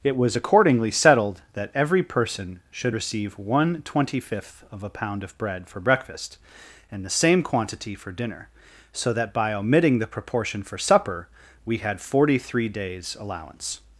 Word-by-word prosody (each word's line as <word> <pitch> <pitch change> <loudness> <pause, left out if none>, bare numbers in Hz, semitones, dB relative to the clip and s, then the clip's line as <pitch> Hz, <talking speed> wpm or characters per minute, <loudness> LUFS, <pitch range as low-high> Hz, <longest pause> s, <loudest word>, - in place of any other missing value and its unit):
It 135 -2 +1
was 125 -2 +2
accordingly 120 - +5
settled 110 - +6
that 100 0 -7
every 150 +7 +3
person 100 - -3
should 125 -2 -3
receive 105 -2 -5
one 150 +10 +1
twenty 135 -3 -2
fifth - - -9
of 105 -1 -14
a 105 - -8
pound 100 0 -7
of 95 - -14
bread 95 -4 -6
for 100 - -12
breakfast, 130 +7 0 0.6
and 95 -2 -10
the - - -11
same 170 - +5
quantity 110 -5 -4
for 100 0 -13
dinner, 110 0 -8 0.4
so 120 - -1
that 115 -3 -2
by 110 +1 0
omitting 125 +5 +4
the 110 - -2
proportion 110 -2 -5
for - - -12
supper, - - +2 0.3
we 115 0 -2
had 105 -3 -5
forty 140 +1 +3
three 120 -2 -1
days 90 -4 -7
allowance. 95 -6 -8
110 Hz, 165 wpm, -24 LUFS, 100-130 Hz, 0.6 s, settled